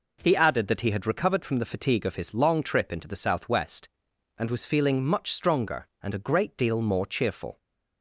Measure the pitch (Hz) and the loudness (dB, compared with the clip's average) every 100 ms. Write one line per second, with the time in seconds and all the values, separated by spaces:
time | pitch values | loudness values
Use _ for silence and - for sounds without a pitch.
0 | _ _ 170 180 160 127 101 110 120 107 | _ _ 2 6 4 4 0 0 0 0
1 | 107 - 180 185 - 131 104 - - 113 | -2 0 0 0 -2 -2 -2 -4 0 0
2 | - - 85 107 151 160 - 127 - 85 | 0 -2 -4 2 2 2 0 0 0 -6
3 | - 92 110 90 - 117 78 - - _ | -6 -2 0 -2 0 -2 0 -6 -10 _
4 | _ _ _ - 113 120 - 151 143 131 | _ _ _ -6 -4 -2 0 2 2 2
5 | 135 196 - - 180 147 104 65 - _ | 0 -2 -2 -2 0 0 -2 -6 -12 _
6 | 101 101 117 165 208 - 120 113 110 92 | -6 -6 0 0 0 -2 0 0 0 0
7 | 92 - 117 - 60 - _ _ _ _ | 0 -2 -2 -2 -12 -12 _ _ _ _